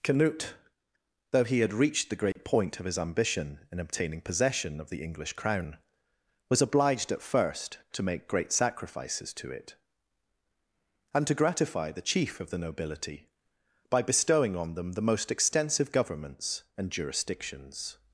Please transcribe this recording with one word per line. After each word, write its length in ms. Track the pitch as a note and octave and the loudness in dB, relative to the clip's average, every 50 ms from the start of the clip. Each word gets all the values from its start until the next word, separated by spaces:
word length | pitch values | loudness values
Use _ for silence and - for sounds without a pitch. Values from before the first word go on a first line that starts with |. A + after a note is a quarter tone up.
| - | 2
Canute, 520 | - C#3 C3+ D#3 D#3 D#3 - - - - - _ _ _ _ _ _ _ _ _ _ _ _ _ _ | 2 4 6 4 4 2 -2 -8 -10 -10 -16 _ _ _ _ _ _ _ _ _ _ _ _ _ _
though 140 | - C3 A#2+ | 2 2 4
he 160 | A2+ C3 A#2+ | 4 4 4
had 140 | A2+ G2+ G2+ | 4 2 4
reached 360 | A2 C#3 D3+ D3 - - - | 4 2 4 2 -2 -2 -2
the 60 | G#2+ | -2
great 280 | F#2 G#2+ G2 F#2+ - - | 0 0 0 0 -2 -2
point 360 | - - A2+ G2 - - - | 2 2 4 4 2 -2 -4
of 80 | F2+ | -4
his 100 | F#2 E2+ | -4 -2
ambition 680 | F2+ E2 E2+ E2 - A2+ - - F#2+ D2+ D2 C#2+ D2 - _ | -2 -2 0 2 2 2 2 0 -2 -4 -6 -8 -14 -14 _
in 80 | F2 F2+ | -8 -8
obtaining 400 | E2+ - - - F2+ D#2+ D#2+ E2 | -6 -6 -4 -4 -2 -4 -4 -6
possession 600 | - - F2+ F#2+ B2 C3 B2+ - - D#2+ D2 D2 | -6 -4 0 2 2 2 2 0 -4 -4 -6 -8
of 80 | D2+ - | -8 -8
the 140 | - C#2+ D#2+ | -8 -6 -6
English 300 | E2 D#2+ D#2 D2+ - - | -8 -8 -8 -8 -8 -10
crown, 440 | - - G#2+ G#2+ G2 E2 D2+ D2+ - _ _ _ _ _ _ _ _ _ _ _ _ _ _ | -4 -2 0 0 0 -2 -6 -10 -14 _ _ _ _ _ _ _ _ _ _ _ _ _ _
was 100 | B2+ - | 4 4
obliged 520 | C#3+ A2+ - C#3+ C#3+ C#3+ C3+ A2+ - - | 4 4 6 4 6 6 4 2 0 -4
at 100 | G2+ - | -4 -4
first 560 | - - - B2+ G2 D#2 - - - - - - _ _ | -2 2 2 4 4 2 0 -6 -10 -12 -12 -16 _ _
to 100 | - - | -6 -2
make 260 | F#2+ F#2+ F2 - - | -2 -2 -2 -4 -4
great 240 | - - F#2 F2 - | -2 0 0 0 0
sacrifices 800 | - - B2 A#2+ - - - - - - C2 - - - - - | 2 2 2 2 0 -4 -12 -8 -8 -10 -6 -6 -8 -8 -8 -10
to 200 | - - - B1+ | -12 -10 -10 -10
it; 240 | C2 - - - - _ _ _ _ _ _ _ _ _ _ _ _ _ _ _ _ _ _ _ _ _ _ _ _ _ _ _ | -10 -10 -12 -16 -20 _ _ _ _ _ _ _ _ _ _ _ _ _ _ _ _ _ _ _ _ _ _ _ _ _ _ _
and 140 | - C#3+ D3 | 0 0 2
to 80 | D3 D3+ | 2 2
gratify 560 | - D3+ E3 - - D#3 - - F2+ D#2 D#2 | 4 4 2 4 2 0 0 0 -4 -4 -4
the 160 | D#2 F2+ - | -6 -6 -4
chief 340 | - - - C#3 - - - | 0 0 2 0 0 -4 -10
of 120 | F2+ - | -8 -6
the 80 | - F2 | -4 -4
nobility, 680 | E2+ E2 D2+ - E2 D#2 D2+ D2 - - D2+ D2+ - _ _ _ _ _ _ _ _ _ _ _ _ _ | -4 -4 -4 -4 -6 -6 -4 -6 -8 -10 -10 -14 -16 _ _ _ _ _ _ _ _ _ _ _ _ _
by 140 | - B2 | 2 2
bestowing 540 | A2+ - C3 - - - D#3+ D#3 C3+ G#2+ F#2 | 4 4 2 2 4 6 6 6 6 4 2
on 180 | F2 E2+ E2 E2 | -2 -2 -4 -4
them 180 | F2 F2 F2+ | -4 -4 -4
the 140 | F2+ G2+ G#2+ | -2 0 2
most 240 | A2+ A2+ G#2+ - - | 2 2 2 0 -4
extensive 640 | - - - - - D#3+ D3+ D3+ - - C#3+ - | 0 0 0 2 2 0 0 0 0 0 0 2
governments 720 | - C3+ A#2 - E2 D2+ D2+ C#2+ C2+ - - - - - - _ _ | 2 2 2 2 -4 -8 -8 -10 -10 -8 -8 -8 -8 -8 -10 _ _
and 140 | - F#2+ F2+ | -6 -4 -4
jurisdictions. 1080 | - F#2 D#2 C#2 C2+ - - - F#2 - - - - C#2 C#2 C2+ C2+ - - - - _ _ _ | -2 -4 -4 -4 -4 -4 -4 -4 -6 -6 -6 -10 -10 -12 -14 -14 -12 -10 -10 -12 -12 _ _ _